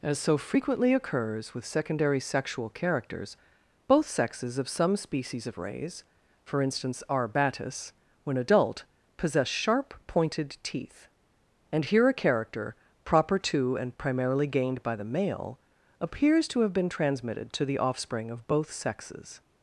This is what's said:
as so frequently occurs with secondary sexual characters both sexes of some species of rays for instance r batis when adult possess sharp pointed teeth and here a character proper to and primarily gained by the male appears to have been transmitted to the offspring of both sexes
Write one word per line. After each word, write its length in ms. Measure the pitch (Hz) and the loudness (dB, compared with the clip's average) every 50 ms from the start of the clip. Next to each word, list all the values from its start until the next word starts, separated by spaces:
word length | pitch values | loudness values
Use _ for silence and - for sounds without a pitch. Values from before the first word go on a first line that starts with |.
| - | -2
as 140 | 151 147 | -2 -2
so 200 | - - - 156 | 0 2 2 2
frequently 560 | 139 - - - 277 269 - 254 - 247 254 262 | 2 2 2 0 2 2 2 0 4 4 4 4
occurs 600 | 262 254 - - 131 113 110 107 110 107 - - | 2 0 -2 -2 -2 0 -2 -4 -6 -8 -8 -10
with 120 | 123 - | -10 -10
secondary 540 | - - 156 151 - 160 151 151 143 143 135 | -2 -2 -2 0 0 0 2 2 2 2 2
sexual 500 | - - - 139 135 - - - 117 110 | 0 0 -2 -2 -2 -2 -6 -6 -8 -8
characters 680 | _ - - 180 170 123 - _ - 85 98 - - _ _ _ _ _ _ _ _ _ _ | _ -4 -2 0 0 -2 -2 _ -10 -10 -8 -10 -14 _ _ _ _ _ _ _ _ _ _
both 200 | - 262 302 302 | 6 6 6 6
sexes 500 | - - - 120 110 - - 131 120 120 | 2 0 0 0 0 -2 -8 -8 -4 -4
of 120 | 139 127 - | -4 -4 -4
some 260 | - - 165 180 202 | 0 2 2 2 2
species 500 | 202 - _ - 135 123 - - 120 113 | 0 -2 _ -4 -4 -4 -4 -8 -8 -8
of 120 | 123 - | -8 -8
rays 480 | 85 87 101 117 127 139 170 - - _ _ _ _ _ _ _ _ _ | -8 -8 -8 -6 -8 -8 -10 -10 -14 _ _ _ _ _ _ _ _ _
for 180 | - - 139 | -4 0 0
instance 400 | 135 135 131 - - 131 123 - - - | 0 0 0 -2 -4 -4 -6 -6 -4 -2
r 180 | 143 131 120 | -2 0 0
batis 640 | 107 107 143 143 135 - - - 131 - - - - _ _ _ _ _ _ | 0 2 2 2 2 0 -4 -10 -8 -8 -10 -14 -14 _ _ _ _ _ _
when 140 | _ 147 135 | _ -2 -2
adult 480 | 127 123 - 202 202 135 - - - - _ _ _ _ _ _ | -2 4 6 6 6 6 4 0 -8 -16 _ _ _ _ _ _
possess 320 | - - 160 139 156 127 - | -4 -2 2 2 2 2 2
sharp 440 | - - - 220 226 269 269 _ - - _ | -2 -2 2 2 2 2 0 _ -16 -18 _
pointed 500 | - - 175 165 156 - - 151 139 - _ | -2 0 2 2 2 -2 -4 -6 -6 -10 _
teeth 460 | - - - 131 - - - - - _ _ _ _ _ _ _ _ _ _ _ _ _ | -10 -8 -6 -6 -8 -8 -16 -20 -20 _ _ _ _ _ _ _ _ _ _ _ _ _
and 100 | - 156 | -2 -2
here 240 | 147 - 202 220 240 | 0 4 4 6 6
a 60 | 262 | 4
character 640 | 262 - - 160 127 113 110 - - 113 107 113 - _ _ _ _ _ | 2 2 2 2 2 2 -2 -4 -6 -6 -6 -6 -10 _ _ _ _ _
proper 360 | _ - 170 160 156 - 196 190 | _ 4 4 4 4 4 0 0
to 360 | - - - 147 127 127 131 | 0 0 0 0 2 2 0
and 220 | 104 127 123 - | -2 -4 -6 -8
primarily 500 | - - 143 127 127 127 127 135 139 147 | -4 -2 -2 0 0 0 0 2 0 0
gained 380 | 143 131 135 127 131 131 123 _ | 2 2 0 0 0 -2 -2 _
by 100 | 117 117 | -4 -4
the 80 | 101 | -4
male 560 | 101 110 123 170 202 175 113 - 90 101 127 _ _ _ _ _ _ _ _ _ | -4 -4 -2 -2 -2 -2 -2 -4 -6 -8 -10 _ _ _ _ _ _ _ _ _
appears 460 | - 160 - - 285 302 311 320 311 | -8 -8 -2 2 4 6 6 4 2
to 140 | - - 247 | 2 2 2
have 120 | 226 208 | 2 2
been 160 | 180 190 180 180 | 2 0 0 0
transmitted 600 | - - 160 143 139 127 120 117 104 107 113 113 | 0 0 2 2 2 0 -2 -4 -4 -6 -8 -8
to 140 | - - 143 | -4 -4 -2
the 140 | 135 139 - | -2 0 0
offspring 520 | - 131 127 - - _ 131 113 110 113 | 0 -2 -2 -4 -6 _ -4 -6 -4 -6
of 160 | 117 117 - | -10 -10 -2
both 240 | - 151 151 156 - | 0 0 0 0 -2
sexes 720 | - - - 127 107 - - - - - - - - - _ _ _ _ | -8 -6 -4 -6 -6 -6 -12 -16 -16 -16 -16 -18 -20 -20 _ _ _ _